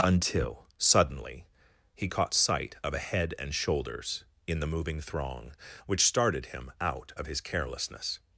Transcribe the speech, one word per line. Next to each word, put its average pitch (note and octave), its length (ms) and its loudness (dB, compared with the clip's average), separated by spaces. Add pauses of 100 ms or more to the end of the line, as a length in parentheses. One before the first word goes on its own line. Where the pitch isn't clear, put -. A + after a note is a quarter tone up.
Until, E2+ 600 2 (140)
suddenly, B1+ 640 4 (480)
he - 140 -4
caught - 260 0
sight - 500 0
of D2 120 -2
a - 40 -2
head E2+ 380 -2
and C#2+ 160 -6
shoulders B1 720 -2 (220)
in E2 120 0
the D2+ 60 0
moving D#2 340 -2
throng, C2 520 -6 (340)
which G2 220 4
started G2 400 4
him C2 240 -12 (100)
out E2+ 360 -4
of C#2 100 -6
his C#2 140 -4
carelessness. - 800 -6 (160)